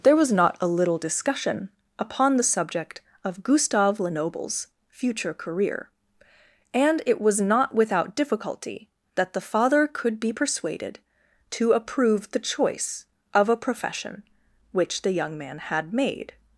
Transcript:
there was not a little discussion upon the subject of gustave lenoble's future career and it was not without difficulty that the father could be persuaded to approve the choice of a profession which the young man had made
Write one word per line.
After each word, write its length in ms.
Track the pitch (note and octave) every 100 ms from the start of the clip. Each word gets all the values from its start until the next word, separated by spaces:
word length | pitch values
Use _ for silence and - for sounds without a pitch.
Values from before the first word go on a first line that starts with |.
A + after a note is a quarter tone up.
there 120 | B3+
was 160 | D#4 C#4+
not 260 | G3 F3 -
a 80 | F3+
little 300 | F3 F3 E3
discussion 720 | D#3+ - - C#4 - - F#3+ _ _ -
upon 380 | A3 - C4+ C4
the 60 |
subject 580 | A#3+ - D#3+ F3 D#3 - _ _
of 200 | G3 F#3
gustave 580 | A3 D4 - A3 G3+ G#3
lenoble's 680 | F3 D#3 D#3+ - - - - _ _
future 440 | - B3 A3+ B3
career 560 | - - E3+ G3+ - - _ _ _ _ _ _ _ _
and 300 | B3 C#4+ D#4+
it 160 | - -
was 180 | G#3+ G#3
not 360 | G3 A3+ C4
without 400 | A3 A3 F#3+ E3
difficulty 760 | - C#4+ G#3+ - - - - - _ _
that 180 | - F#3
the 80 | F#3+
father 460 | - G#3+ B3 D4 D4
could 320 | - A#3 A3
be 140 | A3+
persuaded 680 | A3+ C#4+ - D#3+ D#3+ - - _ _ _ _ _
to 220 | - A#3
approve 580 | A3+ A3+ - A#3 G#3+ -
the 80 | B3+
choice 680 | - - C4+ - - - - _ _
of 160 | G3+ G#3
a 80 | A#3
profession 680 | B3+ A#3 - - - G#3 - _ _ _ _
which 300 | F#3+ E3+ -
the 80 | G3+
young 260 | F3+ D#3 D#3
man 220 | C#3 D3+
had 340 | - D#3+ D#3+
made 400 | A3+ C4+ - - _ _